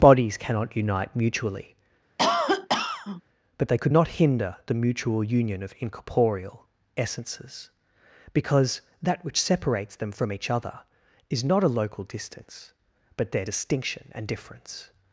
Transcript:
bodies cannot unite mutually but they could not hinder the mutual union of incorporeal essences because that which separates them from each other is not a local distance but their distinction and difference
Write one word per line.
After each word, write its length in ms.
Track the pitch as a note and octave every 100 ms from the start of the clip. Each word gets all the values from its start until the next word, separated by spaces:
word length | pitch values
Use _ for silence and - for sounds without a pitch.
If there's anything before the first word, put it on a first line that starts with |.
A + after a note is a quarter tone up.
bodies 340 | D3 C3 A2+
cannot 400 | - - A2 A2
unite 400 | A2+ G#2+ F#2+ F#2+
mutually 600 | A#2+ A#2 - A2 F#2+ - _ _ _ _ - E4+ B4 - F#4+ - - - - G#3 F3+ _ _ _ -
but 100 | C3
they 80 | A#2+
could 160 | C#3
not 320 | D#3 D#3+ -
hinder 360 | D#3 B2+ F#2+ - -
the 80 | A#2
mutual 480 | A#2+ A#2+ A#2+ A2
union 400 | G#2+ A#2+ A2+ F#2+
of 100 | G2 -
incorporeal 880 | A#2 - - - A2+ G2 F#2 - _ _ _ -
essences 760 | A#2 - A#2 - C3 - - _ _ _ _ - -
because 500 | D3+ - C#3+ B2+ - _ _
that 220 | F3 F3
which 180 | D#3+ -
separates 540 | - F3+ - A2 G#2+ -
them 160 | G#2+
from 200 | - A2
each 200 | G2+ -
other 300 | A#2+ - - - _ _ _ _
is 160 | B2+
not 200 | C3+ F#3+
a 140 | F3+ A#2
local 260 | G#2+ -
distance 680 | G2 G#2+ - - - - - _ _ _ _ -
but 160 | A2+
their 120 | A2
distinction 720 | F#2+ - - C3+ B2 - -
and 160 | - G#2+
difference 640 | A2 - A2+ - - - _ _